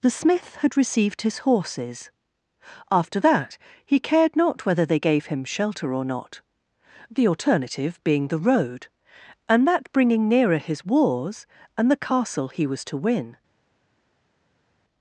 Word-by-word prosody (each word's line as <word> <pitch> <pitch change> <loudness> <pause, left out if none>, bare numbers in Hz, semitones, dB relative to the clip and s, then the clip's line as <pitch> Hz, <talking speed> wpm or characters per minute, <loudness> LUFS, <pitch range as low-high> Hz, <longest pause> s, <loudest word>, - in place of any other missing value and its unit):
The 255 - +4
smith 340 +8 0
had 290 -1 +1
received 225 -6 +1
his 220 -1 -2
horses; 145 - -2 0.8
after 180 +3 +1
that 315 +8 +2 0.3
he 280 -1 +3
cared 320 +3 +2
not 330 -2 +1
whether 175 -3 +2
they 160 -1 +1
gave 150 -1 +1
him 135 -4 -5
shelter 195 -4 -4
or 130 0 -3
not, 130 -1 -8 0.7
the 230 0 +2
alternative 165 - -1
being 145 -3 0
the 165 - -2
road, 155 - 0 0.6
and 230 +5 +5
that 350 -1 0
bringing 235 -5 +3
nearer 235 -7 +4
his 155 -2 -6
wars 210 - 0 0.3
and 230 +4 +3
the 285 - +1
castle 235 - -2
he 150 +4 -3
was 135 -1 -5
to 145 - -7
win. 135 - -3
205 Hz, 145 wpm, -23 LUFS, -, 0.8 s, and